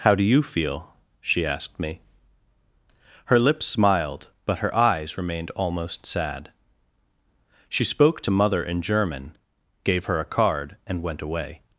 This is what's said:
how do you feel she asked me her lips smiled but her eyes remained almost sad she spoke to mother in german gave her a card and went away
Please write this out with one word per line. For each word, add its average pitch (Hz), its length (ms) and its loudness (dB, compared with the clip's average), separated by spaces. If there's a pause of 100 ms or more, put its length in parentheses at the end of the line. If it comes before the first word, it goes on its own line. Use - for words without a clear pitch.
how 104 100 8
do 98 80 2
you 120 180 4
feel 80 540 -4 (240)
she - 260 -2
asked 71 340 -6
me 78 220 -6 (1200)
her 123 120 4
lips 131 300 2
smiled 90 640 0 (160)
but 92 100 0
her 104 160 -2
eyes 92 420 2
remained 85 360 -4
almost 87 560 -4
sad 71 440 -6 (1200)
she - 140 -2
spoke 151 400 2
to - 100 -2
mother 98 340 2
in 87 200 -4
german 80 520 -2 (480)
gave 90 240 0
her 85 140 0
a 76 60 -4
card 82 500 -2 (100)
and 90 160 -4
went 82 200 -6
away 78 400 -8 (180)